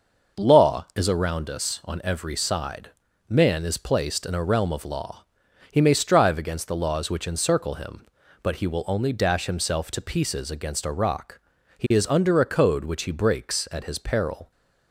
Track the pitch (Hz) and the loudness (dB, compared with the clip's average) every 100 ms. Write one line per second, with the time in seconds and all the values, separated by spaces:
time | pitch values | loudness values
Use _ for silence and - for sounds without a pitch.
0 | _ _ _ - 107 151 78 67 - - | _ _ _ -2 8 8 8 2 -6 -2
1 | 92 87 87 82 73 71 - - - 82 | 0 0 0 -2 -6 -6 -6 -6 -8 -6
2 | 90 85 82 73 - 90 69 - - _ | -4 -4 -4 -6 -2 -2 -4 -10 -18 _
3 | _ _ _ 117 160 82 85 - - 123 | _ _ _ 2 4 2 -2 -6 -2 -2
4 | 73 - - 87 85 113 92 73 73 69 | 0 -6 -4 -4 2 2 2 -4 -6 -8
5 | - - _ _ _ _ - 151 151 143 | -10 -14 _ _ _ _ -2 4 4 4
6 | - 180 104 80 80 82 - 85 82 78 | 4 6 6 2 -4 -8 -4 -2 0 -2
7 | 78 85 - 82 - 170 - 69 - 71 | -2 -4 -4 -4 0 0 -2 -8 -12 -14
8 | _ _ _ _ 92 85 92 82 87 98 | _ _ _ _ -6 -2 -2 -2 -2 -2
9 | 131 117 92 87 - 87 - 82 - - | -2 0 0 0 -2 -4 -2 -2 -4 -10
10 | - 87 - 69 67 76 78 71 76 73 | -6 -4 -2 -4 -8 -8 -6 -6 -6 -2
11 | 107 69 - - _ _ _ _ - 110 | -2 -2 -10 -20 _ _ _ _ 2 2
12 | 101 151 185 165 170 - 120 71 78 82 | 4 2 4 2 2 4 2 2 -4 -6
13 | - 78 110 - - - - 80 - 85 | -6 0 0 0 -4 -6 -6 -8 -8 -8
14 | - 117 80 - - _ _ _ _ | -4 -2 -2 -6 -16 _ _ _ _